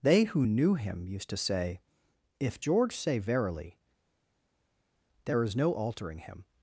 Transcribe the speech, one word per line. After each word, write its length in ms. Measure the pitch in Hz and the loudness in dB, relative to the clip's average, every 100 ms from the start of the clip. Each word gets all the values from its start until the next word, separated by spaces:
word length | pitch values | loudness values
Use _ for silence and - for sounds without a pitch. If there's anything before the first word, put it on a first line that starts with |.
They 220 | 131 190 | 6 6
who 220 | 220 160 | 4 2
knew 320 | 120 110 165 | 2 4 4
him 320 | 180 104 90 90 | 2 -2 -6 -6
used 220 | 95 - | -8 -6
to 60 | 95 | -6
say," 440 | - 95 90 87 _ _ _ _ _ _ | -2 0 -2 -6 _ _ _ _ _ _
If 220 | 131 - | -4 -2
George 360 | 143 190 240 | 0 2 2
say 240 | - - 123 | -2 -2 -2
verily, 600 | 101 127 101 80 80 _ _ _ _ _ _ _ _ _ _ _ _ _ _ _ | 0 0 0 -4 -10 _ _ _ _ _ _ _ _ _ _ _ _ _ _ _
there 180 | - 123 | -2 0
is 120 | 113 | 0
no 180 | 107 156 | 2 0
altering 460 | 139 110 - 92 80 | 0 -4 -6 -10 -10
him.' 260 | - 92 - _ | -14 -16 -20 _